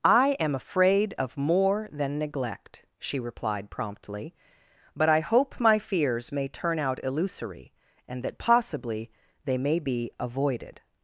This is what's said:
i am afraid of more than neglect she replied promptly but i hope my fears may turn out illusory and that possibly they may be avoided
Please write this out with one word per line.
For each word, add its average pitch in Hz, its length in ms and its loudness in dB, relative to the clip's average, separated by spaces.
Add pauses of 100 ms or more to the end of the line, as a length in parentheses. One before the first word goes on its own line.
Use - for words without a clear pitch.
i 240 360 6
am 151 160 0
afraid 196 640 2
of 131 180 -4
more 190 540 2
than 143 260 -2
neglect 147 680 -6 (120)
she - 220 -4
replied 107 500 -4
promptly 104 640 -8 (640)
but 156 140 4
i 156 100 4
hope 233 400 2
my 220 180 4
fears 139 540 -2
may 139 160 -2
turn 165 320 -4
out 135 240 -2
illusory 131 720 -4 (340)
and 123 160 -6
that - 140 -4
possibly 120 760 0 (320)
they 127 140 0
may 143 200 2
be 123 400 -2
avoided 123 640 -4 (240)